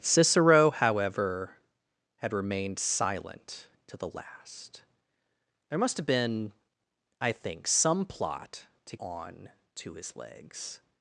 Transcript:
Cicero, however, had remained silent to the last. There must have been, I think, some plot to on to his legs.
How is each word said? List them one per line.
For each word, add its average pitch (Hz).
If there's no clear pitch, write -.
Cicero, 160
however, 98
had 110
remained 98
silent -
to -
the 87
last. -
There 156
must 247
have 165
been, 117
I 123
think, 85
some 185
plot -
to -
on 90
to 87
his -
legs. -